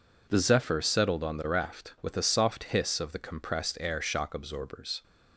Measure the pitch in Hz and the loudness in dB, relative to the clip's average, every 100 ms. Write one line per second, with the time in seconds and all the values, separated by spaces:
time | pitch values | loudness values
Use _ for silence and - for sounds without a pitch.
0 | _ - _ 101 87 123 - 78 - - | _ -20 _ 4 6 6 6 0 2 2
1 | 101 85 78 78 78 90 76 - - - | 2 2 -2 -2 0 0 -2 -10 -20 -8
2 | 95 95 - - 113 - - 101 - - | -4 0 2 4 2 0 0 0 2 -4
3 | 78 76 - 78 - 80 - - 85 78 | -4 -8 -8 -10 -4 -2 -2 -4 -4 -2
4 | - 78 73 80 76 73 67 - - - | -2 -2 -4 -6 -8 -8 -8 -10 -8 -8
5 | _ _ _ | _ _ _